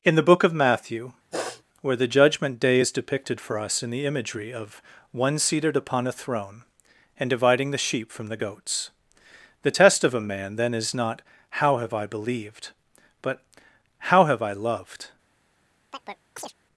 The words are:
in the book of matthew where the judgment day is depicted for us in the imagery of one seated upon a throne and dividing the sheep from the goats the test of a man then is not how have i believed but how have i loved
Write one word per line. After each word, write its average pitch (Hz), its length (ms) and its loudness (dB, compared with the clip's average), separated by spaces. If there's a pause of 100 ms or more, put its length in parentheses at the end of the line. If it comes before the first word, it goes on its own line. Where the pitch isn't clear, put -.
in 165 120 4
the 156 80 4
book 175 200 8
of 185 80 4
matthew 127 600 0 (680)
where 135 140 -2
the 123 140 0
judgment 139 500 4
day 127 220 4
is 127 120 2
depicted 131 480 -6
for 110 200 -6
us 104 240 -4
in 120 80 -8
the 139 160 -6
imagery 117 440 -6
of 110 300 -14 (300)
one 131 260 0
seated 151 400 0
upon 127 300 -2
a 123 60 -4
throne 107 500 -8 (560)
and 131 100 -4
dividing 127 400 2
the 139 80 -4
sheep 117 340 -4
from 110 180 -12
the 110 80 -8
goats - 560 -8 (720)
the 143 100 0
test 185 340 6
of 127 80 2
a 117 80 -2
man 101 360 -6
then 120 180 0
is 113 180 -4
not 117 300 -4 (260)
how 143 300 0
have 117 160 -6
i 107 100 -4
believed 107 680 -8 (520)
but - 200 -6 (560)
how 180 260 6
have 123 180 2
i 104 100 -2
loved 104 600 -6 (1600)